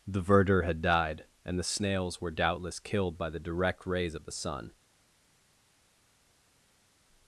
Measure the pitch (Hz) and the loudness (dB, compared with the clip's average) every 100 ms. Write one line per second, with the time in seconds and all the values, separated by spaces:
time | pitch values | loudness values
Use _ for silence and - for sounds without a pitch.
0 | - 98 90 98 92 95 85 80 87 85 | -4 -4 6 6 8 4 2 0 2 2
1 | 78 78 - _ - 90 - - 101 95 | 2 -6 -12 _ -6 -4 -2 -2 0 0
2 | 90 - 87 80 85 85 90 - - 104 | -2 -4 -6 0 0 0 -6 -10 -4 -2
3 | 92 82 82 80 82 85 90 - 92 90 | -2 -2 -6 -6 -6 0 0 0 -4 -2
4 | 87 76 - - 87 67 57 _ _ _ | -2 -6 -12 -10 -8 -8 -12 _ _ _
5 | _ _ _ _ _ _ _ _ _ _ | _ _ _ _ _ _ _ _ _ _
6 | _ _ _ _ _ _ _ _ _ _ | _ _ _ _ _ _ _ _ _ _
7 | _ _ | _ _